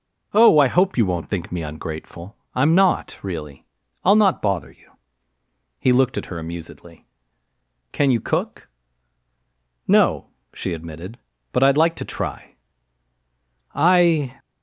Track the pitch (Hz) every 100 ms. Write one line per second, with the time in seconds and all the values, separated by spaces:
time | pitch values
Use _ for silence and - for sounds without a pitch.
0 | _ _ _ 208 233 151 131 175 190 -
1 | 95 87 80 92 - 87 78 76 82 80
2 | - - 90 _ _ 123 147 170 196 80
3 | - - 98 85 73 69 _ _ _ _
4 | 180 214 202 120 107 90 78 - - _
5 | _ _ _ _ _ _ _ _ 131 123
6 | 131 - - 85 80 85 82 76 85 85
7 | _ _ _ _ _ _ _ _ _ -
8 | 139 117 - 156 220 - - _ _ _
9 | _ _ _ _ _ _ _ _ - 208
10 | 143 76 _ _ _ - 101 82 82 78
11 | 92 117 _ _ _ 127 135 139 165 -
12 | - - 85 - - _ _ _ _ _
13 | _ _ _ _ _ _ _ 139 165 180
14 | 175 160 135 127 _ _